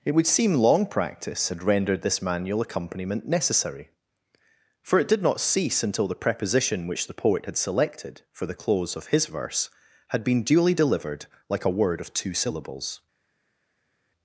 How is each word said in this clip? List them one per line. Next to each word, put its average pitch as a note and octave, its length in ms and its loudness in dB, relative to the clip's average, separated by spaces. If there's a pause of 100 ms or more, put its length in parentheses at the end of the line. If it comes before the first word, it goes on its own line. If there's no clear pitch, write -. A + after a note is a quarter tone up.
It D3 120 -2
would D#3+ 120 4
seem G#3+ 280 2
long C#3 320 6
practice - 600 -4
had E2+ 120 -6
rendered G2 400 2
this - 220 -2
manual F#2 380 -2
accompaniment F#2+ 680 -4
necessary; D2+ 640 -2 (920)
for - 180 2
it D#3 80 2
did G#3 140 2
not D3+ 180 0
cease - 440 0
until G#2 240 0
the F2+ 80 -2
preposition G#2+ 720 0
which F2 180 -4
the - 80 -14
poet G2 360 0
had F2+ 120 -6
selected G2+ 640 -4 (100)
for - 140 -6
the E2+ 80 -6
close F#2 420 0
of - 120 -10
his D3+ 180 2
verse - 460 -6 (380)
had A2+ 140 -2
been B2 200 2
duly E3+ 320 4
delivered F2+ 500 0 (240)
like G2 160 -2
a F#2 100 2
word F#2 240 2
of - 140 -12
two F2+ 220 -4
syllables. C#2+ 640 -6 (1200)